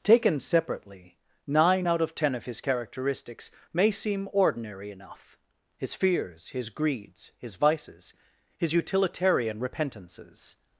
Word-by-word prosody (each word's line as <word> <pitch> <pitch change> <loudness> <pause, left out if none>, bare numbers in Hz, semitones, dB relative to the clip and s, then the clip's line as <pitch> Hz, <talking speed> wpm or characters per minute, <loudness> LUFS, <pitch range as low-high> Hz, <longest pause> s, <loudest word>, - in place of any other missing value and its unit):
Taken 215 - +5
separately, 100 - 0 0.3
nine 175 +5 +3
out 170 -1 +2
of 165 - -1
ten 150 -4 0
of 120 - -7
his 120 -2 -1
characteristics 130 -1 -2 0.2
may 195 +6 +4
seem 200 -1 +2
ordinary 105 - 0
enough 95 0 -17 0.4
his - - +3
fears, 95 - -1
his 125 -4 -2
greeds, 130 - -2
his 120 -4 -3
vices, 150 +4 +1 0.4
his 165 -3 +2
utilitarian 175 - +1
repentances. 125 - -3
145 Hz, 120 wpm, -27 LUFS, 115-180 Hz, 0.4 s, Taken